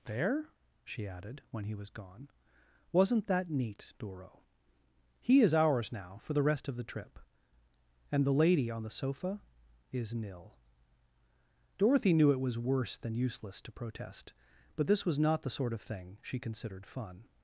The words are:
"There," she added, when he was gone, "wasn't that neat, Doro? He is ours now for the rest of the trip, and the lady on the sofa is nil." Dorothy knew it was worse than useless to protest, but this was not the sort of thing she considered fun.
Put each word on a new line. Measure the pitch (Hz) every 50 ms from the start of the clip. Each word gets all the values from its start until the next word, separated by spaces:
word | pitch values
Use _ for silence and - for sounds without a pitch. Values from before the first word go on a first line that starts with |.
| _
"There," | - 107 117 151 202 269 311 302 - _ _ _ _ _ _ _
she | - - - 104
added, | 98 92 90 87 104 127 - _ _
when | - 110 101
he | 104 107
was | 101 101 -
gone, | _ - 98 92 92 104 139 - _ _ _ _ _ _ _ _ _ _ _ _
"wasn't | - 180 190 190 240 220 196
that | - 185 180 185 180
neat, | 156 135 123 110 101 - - - - _
Doro? | 110 101 95 92 92 - - - _ _ _ _ _ _ _ _ _ _ _ _ _ _ _ _
He | _ - 254 277
is | 247 170 151
ours | 160 160 156 139 120 110 -
now | 123 104 90 87 95 107 -
for | - 143
the | 147
rest | 135 147 151 139 -
of | - 123
the | 120 123
trip, | - - 110 98 - _ - - _ _ _ _ _ _ _ _ _ _ _ _ _ _ _ _ _
and | - 143 139
the | 139 135
lady | 143 156 175 180 156 123 113
on | 113 117
the | 110 110
sofa | - - - 135 139 - - 180 202 202 - - _ _ - - - _ _ _
is | - 127 117 101 117
nil." | 117 110 101 92 87 85 104 - _ _ _ _ _ _ _ _ _ _ _ _ _ _ _ _ _ _ _ _ _ _ _ _
Dorothy | - 196 233 285 269 - 190 170
knew | 160 151 143
it | 139 131
was | 131 127 113 117
worse | 120 127 135 131 120 - -
than | - - 117 110
useless | 120 127 123 - - - 101 - -
to | _ -
protest, | - - 123 113 - - 107 104 - - - - _ _ _ _ _ _ _ _ _
but | - 151
this | 151 208 202 -
was | 180 147 139
not | 151 156 160 156
the | - 127
sort | - - 135 120 113
of | 110
thing | - - 110 95 90 90 98 -
she | - - - 120
considered | - 117 107 - - 107 95 95 95
fun. | - - 131 110 92 92 90 117 _ _ _